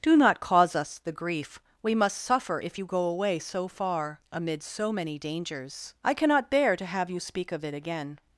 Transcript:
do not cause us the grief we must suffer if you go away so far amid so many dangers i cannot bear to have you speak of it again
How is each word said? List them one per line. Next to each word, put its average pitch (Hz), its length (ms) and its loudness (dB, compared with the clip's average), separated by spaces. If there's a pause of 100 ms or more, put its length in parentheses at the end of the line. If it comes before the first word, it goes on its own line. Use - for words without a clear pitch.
do 320 160 8
not 240 220 6
cause 175 360 4
us 151 220 -2
the - 140 -8
grief 165 480 -6 (240)
we 220 120 0
must 202 220 2
suffer 254 440 -2
if - 200 -6
you 190 100 -6
go 180 180 -2
away 175 360 0
so 185 280 -6
far 165 520 -4 (120)
amid 165 300 -4
so 214 300 -4
many 160 260 -4
dangers 151 840 -8
i 226 100 2
cannot 294 360 2
bear 269 260 4
to 190 100 -8
have 180 240 -2
you 180 100 -4
speak - 320 -6
of 156 120 -6
it 147 100 -6
again 147 460 -8 (180)